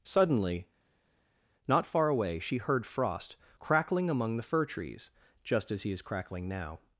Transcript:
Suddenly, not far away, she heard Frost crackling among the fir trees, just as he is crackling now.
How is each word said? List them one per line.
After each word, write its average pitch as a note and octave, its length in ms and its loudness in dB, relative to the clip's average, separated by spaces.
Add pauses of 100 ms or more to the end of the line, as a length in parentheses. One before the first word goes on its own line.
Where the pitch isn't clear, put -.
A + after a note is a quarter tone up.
Suddenly, G#2+ 640 4 (1000)
not C#3+ 180 4
far D#3 220 2
away, G2 320 2
she B2 180 -4
heard B2+ 280 0
Frost G2+ 500 -4 (240)
crackling F3 500 2
among A2+ 280 0
the A2+ 60 -4
fir D#3+ 220 0
trees, - 460 -10 (320)
just - 280 0
as G#2 120 -2
he G#2 80 -2
is F#2+ 100 -4
crackling F#2 460 -6
now. F2 340 -6 (180)